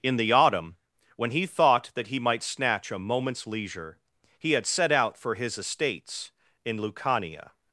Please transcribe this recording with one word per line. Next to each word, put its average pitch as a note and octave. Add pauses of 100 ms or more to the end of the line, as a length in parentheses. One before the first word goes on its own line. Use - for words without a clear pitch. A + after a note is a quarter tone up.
In C3
the A2+
autumn, G#2 (400)
when A#2
he E3
thought C#3
that A#2
he B2+
might A#2+
snatch A#2
a G2+
moment's B2
leisure, F#2+ (400)
he D#3
had A#2+
set E3
out B2
for A#2
his A#2
estates - (340)
in A2+
Lucania. G#2 (220)